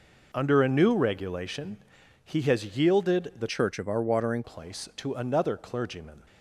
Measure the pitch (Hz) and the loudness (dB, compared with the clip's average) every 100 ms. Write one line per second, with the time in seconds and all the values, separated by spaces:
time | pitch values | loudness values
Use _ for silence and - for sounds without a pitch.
0 | _ _ _ 127 143 143 131 135 202 233 | _ _ _ -4 4 4 6 6 4 6
1 | 117 95 95 90 92 - 185 208 _ _ | 2 0 -4 -6 -6 -8 -10 -14 _ _
2 | _ _ - 156 147 117 104 107 165 196 | _ _ -6 -2 2 2 0 2 4 4
3 | 180 180 175 - 113 - 110 - 98 110 | 2 -2 -2 -8 -6 0 0 0 -4 -2
4 | 113 113 117 117 117 - 82 104 - - | 0 0 0 -4 -6 -14 -14 -14 -14 -10
5 | 135 127 123 143 165 104 - 123 120 90 | -8 -6 -2 0 0 -6 -8 -6 -6 -10
6 | 78 78 - _ | -16 -20 -20 _